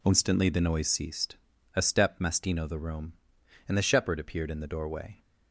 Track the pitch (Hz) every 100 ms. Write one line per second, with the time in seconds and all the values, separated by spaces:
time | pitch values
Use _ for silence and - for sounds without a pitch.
0 | 98 92 - 95 92 85 85 80 78 -
1 | 78 - - - _ _ _ - - -
2 | 98 - 87 - 95 82 78 80 80 78
3 | 80 - _ _ _ - - 98 101 135
4 | - 78 76 82 78 78 76 80 78 78
5 | 101 104 _ _ _